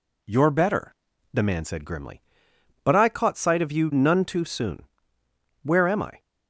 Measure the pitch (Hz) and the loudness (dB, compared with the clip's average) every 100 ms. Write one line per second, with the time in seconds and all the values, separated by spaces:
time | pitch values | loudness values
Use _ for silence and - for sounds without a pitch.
0 | _ _ - 110 151 143 185 - - _ | _ _ -2 2 4 4 0 -2 -6 _
1 | _ _ _ 117 104 85 80 82 73 80 | _ _ _ -2 0 -2 -4 -10 -8 -10
2 | 67 50 _ _ _ _ _ _ - 175 | -10 -16 _ _ _ _ _ _ 0 2
3 | 226 - 220 - 175 170 151 151 160 139 | 2 0 -4 0 0 0 0 -2 0 2
4 | 143 180 185 175 170 - 110 76 - _ | 4 2 0 -4 -6 -4 -6 -6 -16 _
5 | _ _ _ _ _ _ 135 180 175 208 | _ _ _ _ _ _ 0 2 2 0
6 | 65 - _ _ | -6 -12 _ _